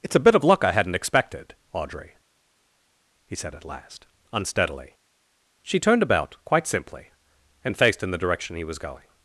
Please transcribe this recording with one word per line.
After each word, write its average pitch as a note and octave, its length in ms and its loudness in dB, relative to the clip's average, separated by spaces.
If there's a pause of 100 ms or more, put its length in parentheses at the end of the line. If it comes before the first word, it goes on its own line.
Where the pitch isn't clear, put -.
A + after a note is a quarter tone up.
"It's - 120 -6
a - 40 6
bit A3 160 6
of F3+ 80 4
luck F3+ 200 4
I F#2 80 2
hadn't F2+ 240 0
expected, - 580 -2 (200)
Audrey," - 400 -10 (1120)
he - 100 -12
said, E2+ 200 -10
at D#2 100 -20
last, - 420 -16 (240)
unsteadily. D#2+ 680 -4 (680)
She - 160 -2
turned A3+ 240 4
about F2 400 0
quite D#3+ 240 2
simply, - 440 -8 (520)
and B2 140 -4
faced A#2 260 4
in F#2+ 80 -4
the F2+ 60 -2
direction F2 400 -2
he E2 80 -6
was D#2 140 -10
going. C#2 260 -12 (200)